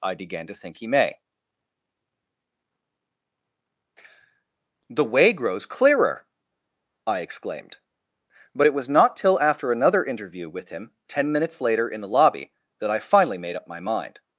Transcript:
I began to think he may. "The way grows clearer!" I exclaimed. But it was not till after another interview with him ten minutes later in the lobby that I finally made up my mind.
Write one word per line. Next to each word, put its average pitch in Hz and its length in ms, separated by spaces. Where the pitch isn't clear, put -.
I 95 140
began 85 320
to 101 60
think 90 240
he 113 100
may. 117 320
"The 135 160
way 135 280
grows 104 320
clearer!" 240 600
I 101 120
exclaimed. 82 580
But 143 140
it 147 80
was 135 160
not 175 260
till 185 240
after 147 320
another 151 320
interview 90 460
with 90 200
him 92 220
ten 147 240
minutes 151 300
later 113 260
in 107 140
the 101 60
lobby 123 440
that 104 100
I 107 100
finally 151 380
made 87 180
up 90 120
my 85 120
mind. 90 400